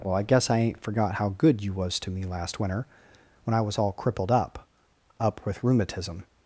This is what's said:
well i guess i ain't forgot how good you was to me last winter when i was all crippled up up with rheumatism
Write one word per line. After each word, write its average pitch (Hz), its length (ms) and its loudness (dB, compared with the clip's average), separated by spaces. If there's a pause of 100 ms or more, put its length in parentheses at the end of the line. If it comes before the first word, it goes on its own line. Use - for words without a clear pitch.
well 95 120 0
i 101 80 2
guess 123 260 4
i 117 80 4
ain't 113 240 0
forgot 104 340 0
how 104 140 0
good 104 340 4
you 98 100 -4
was 92 260 -4
to - 100 -6
me 95 140 -4
last 90 360 -6
winter 101 280 -2 (560)
when 113 100 0
i 113 60 4
was 107 180 -2
all 104 140 2
crippled 98 400 -2
up 117 340 0 (540)
up 110 260 -2
with 101 200 -6
rheumatism 110 600 0 (220)